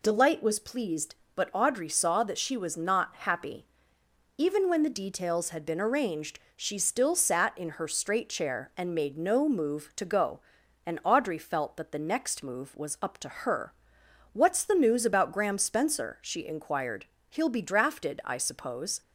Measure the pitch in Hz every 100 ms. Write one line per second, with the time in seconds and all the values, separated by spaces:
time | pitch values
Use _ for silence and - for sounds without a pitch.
0 | 214 214 277 311 220 214 - 254 214 160
1 | - - _ - 180 190 262 233 160 -
2 | 170 185 220 165 - 262 175 156 170 190
3 | - - - 170 - - _ _ _ _
4 | _ _ _ - 339 403 381 330 302 226
5 | 196 - 175 170 170 165 151 160 214 277
6 | 240 156 151 - _ - - 208 - -
7 | 269 349 - 170 185 - 170 - 160 -
8 | - 214 - - 151 123 131 - 180 165
9 | 143 147 175 240 302 220 147 147 - -
10 | 180 202 151 - _ _ _ _ - 165
11 | 175 254 226 160 - 160 147 - 160 147
12 | 156 247 - - 139 123 143 - 147 -
13 | 190 - - - 254 180 - _ _ _
14 | _ _ _ 208 339 - - 381 240 240
15 | 226 196 170 190 208 202 - 220 302 -
16 | 113 - - 175 - 156 - 143 127 107
17 | - _ _ - 320 233 175 202 277 302
18 | 151 - - 123 - 123 131 120 165 -
19 | _